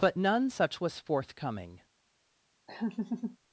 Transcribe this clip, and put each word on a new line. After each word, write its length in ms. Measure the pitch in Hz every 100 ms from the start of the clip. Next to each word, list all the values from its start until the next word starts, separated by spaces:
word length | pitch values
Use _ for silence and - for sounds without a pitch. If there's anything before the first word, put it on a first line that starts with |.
But 160 | 190
none 340 | 175 190 226 262
such 320 | - 170 -
was 200 | 170 -
forthcoming. 800 | - 143 131 - 143 104 87 90 _ _ _ _ _ _ _ _ - - 220 240 - 240 233 - _